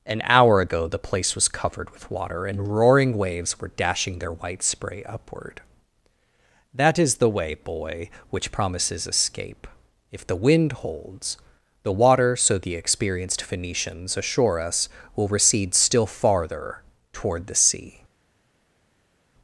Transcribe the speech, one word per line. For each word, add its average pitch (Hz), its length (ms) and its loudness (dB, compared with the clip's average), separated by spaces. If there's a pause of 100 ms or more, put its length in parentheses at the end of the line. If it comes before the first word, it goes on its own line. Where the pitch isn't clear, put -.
An 107 200 -6
hour 120 360 8
ago 85 260 0
the 80 100 -6
place - 380 -4
was - 120 0
covered - 440 -6
with - 180 -20
water, 92 360 -6
and 101 300 -4
roaring 127 420 6
waves 87 420 -4
were 95 120 -10
dashing 90 460 -2
their 85 160 -6
white 87 300 -8
spray 98 440 -6
upward. - 540 -14 (1120)
That 151 240 2
is 156 180 2
the 120 140 4
way, 85 260 -2
boy, 80 540 -8 (220)
which - 200 -6
promises 90 540 -4
escape; - 600 -4 (440)
if - 140 -16
the 92 100 -2
wind 151 360 4
holds, - 640 -10 (460)
the 107 80 -2
water 123 440 6
so 110 220 2
the 87 160 -4
experienced 92 680 -2
Phoenicians 90 760 -6
assure 98 420 0
us 85 300 -2 (260)
will 104 120 0
recede 101 480 2
still 113 320 2
farther 87 720 -2 (300)
toward 87 340 -4
the - 80 -12
sea. - 460 0 (1400)